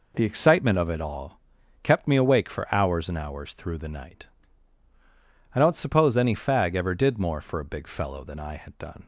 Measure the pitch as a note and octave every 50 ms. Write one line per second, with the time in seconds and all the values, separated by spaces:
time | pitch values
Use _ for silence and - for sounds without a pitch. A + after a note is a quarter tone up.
0 | _ _ - - A#2 G#2 - - - D#3+ D#3 B2 - A#2+ G2 F2+ E2+ E2 E2 D#2+
1 | D#2 D2+ D2 C#2 C#2 C#2 - _ _ _ _ _ _ _ _ _ - - D3+ -
2 | - D3 C#3 C3+ C3 C3 C3+ A#2 F#2+ - - - - - - G2+ G2+ F#2 F2 E2+
3 | D#2+ - F2 D#2+ D2+ D2 C#2+ C#2+ D2 - - - - F2+ E2 D2+ D2+ D#2 D2+ C#2+
4 | C2 - - _ - _ _ _ _ _ _ _ _ _ _ _ _ _ _ _
5 | _ _ _ _ _ _ _ _ _ _ - B2+ C#3+ E3+ E3 - - C#3+ - D#3
6 | D#3+ C#3+ G#2+ A#2+ B2 B2 G#2+ - - - C3+ B2 G2 F2 F2 F#2 F2 F#2 F2+ F2
7 | C3+ C#3 B2 G#2+ F#2+ E2+ D#2 D2 - - - E2 D2 D2 D#2+ D#2 D2+ - - -
8 | E2 C#2 C#2 C#2 C2+ D2 D2 D2+ D2+ D2+ D2+ D2+ - - - _ - D2+ D#2 D2+
9 | -